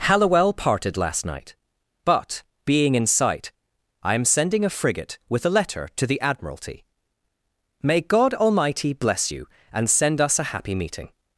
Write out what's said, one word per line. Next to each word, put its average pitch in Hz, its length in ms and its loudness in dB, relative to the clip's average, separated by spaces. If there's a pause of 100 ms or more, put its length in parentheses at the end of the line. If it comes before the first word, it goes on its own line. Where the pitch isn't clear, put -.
Hallowell 196 460 4
parted 104 460 -2
last 87 300 -4
night; 69 260 -10 (520)
but, - 360 0 (240)
being 143 300 2
in 117 100 0
sight, 107 460 -2 (500)
I 98 140 0
am 123 100 -2
sending 185 400 0
a 196 40 0
frigate - 500 -4 (100)
with 120 160 -2
a 175 40 2
letter 180 460 -2
to 131 120 -2
the 135 140 0
Admiralty. - 640 -6 (1000)
May 160 180 2
God 240 320 4
Almighty 175 600 2
bless 110 380 0
you, 67 180 -10 (260)
and 113 180 0
send 151 300 2
us 147 180 2
a - 160 -4
happy 101 180 -6
meeting! 90 360 -6 (280)